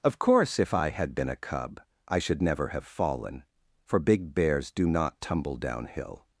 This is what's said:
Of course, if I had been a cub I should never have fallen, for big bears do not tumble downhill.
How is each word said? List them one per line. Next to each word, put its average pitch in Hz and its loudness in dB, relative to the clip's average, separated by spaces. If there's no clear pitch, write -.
Of 143 2
course, 247 4
if 98 2
I 80 2
had 71 -4
been 65 -2
a 65 -4
cub - -8
I 90 0
should 87 0
never 73 0
have - -6
fallen, 67 -4
for - 0
big 87 2
bears 76 2
do 87 0
not 82 0
tumble 71 -4
downhill. 60 -8